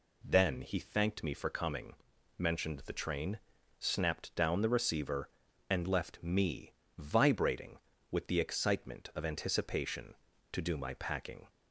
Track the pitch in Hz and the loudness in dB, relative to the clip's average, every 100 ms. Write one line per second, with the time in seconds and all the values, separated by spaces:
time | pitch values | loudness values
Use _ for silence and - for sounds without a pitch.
0 | _ _ - 92 92 - - 98 - 104 | _ _ 4 6 6 0 -4 -4 -2 0
1 | 107 - 80 71 80 - 82 69 53 - | 0 0 -4 -2 -4 -2 -2 -2 -8 -18
2 | _ _ _ - 82 85 80 73 - - | _ _ _ -2 0 0 -2 -6 -6 -6
3 | - 71 80 104 _ _ _ _ - - | -4 -2 -2 -4 _ _ _ _ -4 0
4 | 85 82 - - 82 90 110 120 - 80 | 0 0 -6 0 2 2 2 2 0 -2
5 | 71 71 67 _ _ _ _ 92 90 92 | -2 -4 -6 _ _ _ _ 0 2 0
6 | - - 85 92 92 60 - _ _ - | 0 -8 0 2 2 0 -12 _ _ -12
7 | 73 110 143 117 76 64 - - _ _ | 2 4 6 6 2 2 -8 -16 _ _
8 | _ 87 - 87 80 - 107 101 - 57 | _ -2 2 0 2 0 2 0 -2 -10
9 | - - 80 78 117 - - 85 71 - | -8 -4 -2 -2 0 -2 0 -2 -2 -6
10 | 53 - _ _ _ - 82 76 65 65 | -10 -20 _ _ _ -4 -2 -2 -4 -6
11 | - 71 - 50 50 _ _ | -4 -4 -6 -14 -16 _ _